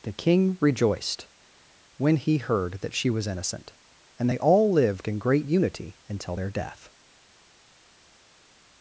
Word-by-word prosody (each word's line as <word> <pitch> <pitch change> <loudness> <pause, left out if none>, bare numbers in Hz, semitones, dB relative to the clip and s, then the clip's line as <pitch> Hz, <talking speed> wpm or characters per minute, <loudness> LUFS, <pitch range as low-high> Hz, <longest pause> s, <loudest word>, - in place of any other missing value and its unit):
The 110 - -8
King 185 - +2
rejoiced 120 -8 +1 0.7
when 150 +4 +3
he 155 +3 +1
heard 100 -7 -3
that - - -8
she 130 - +1
was 110 -2 -2
innocent, 95 -2 -6 0.4
and 120 0 0
they 125 0 0
all 195 +7 +5
lived 105 - +2
in 105 -1 -3
great 135 +6 +1
unity 170 +3 -1
until 95 -3 -8
their 95 +1 -6
death. - - -9
125 Hz, 135 wpm, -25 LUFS, 100-155 Hz, 0.7 s, all